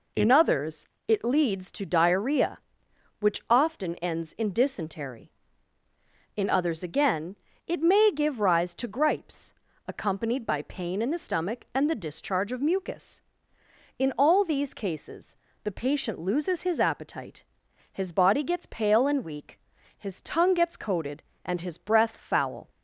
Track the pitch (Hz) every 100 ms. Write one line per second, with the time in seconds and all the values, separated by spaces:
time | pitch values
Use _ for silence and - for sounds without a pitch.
0 | _ - 214 277 269 147 151 - - _
1 | - 220 240 285 269 190 185 - 180 170
2 | 170 185 233 294 175 - _ _ _ _
3 | _ _ 208 - _ 240 320 - 180 175
4 | 175 165 160 - 214 185 269 - 160 -
5 | 139 113 - _ _ _ _ _ _ _
6 | _ _ _ - 196 185 170 160 175 220
7 | 285 160 165 202 _ _ - 311 330 403
8 | 427 294 302 247 202 170 180 - 226 220
9 | 302 160 - - - _ _ _ - -
10 | 214 196 226 254 220 147 - - 175 190
11 | 240 330 - 175 170 240 - 262 294 262
12 | 160 - - 190 202 247 294 370 370 -
13 | - - _ _ _ _ _ _ _ _
14 | 269 - 285 381 349 277 277 - 196 156
15 | - 107 - - _ _ 208 - 247 285
16 | - 156 175 262 302 349 359 294 180 147
17 | 156 151 127 - _ _ _ _ _ -
18 | 185 160 180 240 277 349 - - 214 214
19 | 277 285 165 147 - - _ _ _ _
20 | 202 - - 320 359 339 339 - - 175
21 | 151 147 _ _ - 175 175 160 - 220
22 | 226 - - 165 135 117 - _